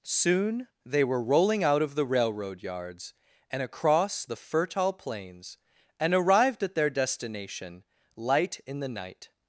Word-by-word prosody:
Soon 210 Hz, +8 st, +2 dB, 0.2 s
they 145 Hz, +3 st, +2 dB
were 130 Hz, -2 st, 0 dB
rolling 180 Hz, -, +3 dB
out 145 Hz, -1 st, +4 dB
of 150 Hz, -2 st, -2 dB
the 150 Hz, -1 st, +1 dB
railroad 105 Hz, -7 st, -1 dB
yards 90 Hz, -1 st, -9 dB, 0.4 s
and 130 Hz, -, -3 dB
across 160 Hz, +8 st, +1 dB
the -, -, -8 dB
fertile 185 Hz, +4 st, -1 dB
plains 95 Hz, -, -11 dB, 0.4 s
and 160 Hz, +3 st, +1 dB
arrived 200 Hz, +6 st, +5 dB
at 195 Hz, -1 st, -2 dB
their 150 Hz, -2 st, +2 dB
destination 105 Hz, -9 st, -5 dB, 0.3 s
light 135 Hz, -, 0 dB
in 140 Hz, +2 st, -8 dB
the 135 Hz, -, -4 dB
night. 95 Hz, -7 st, -11 dB
140 Hz, 145 wpm, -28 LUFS, 110-180 Hz, 0.4 s, arrived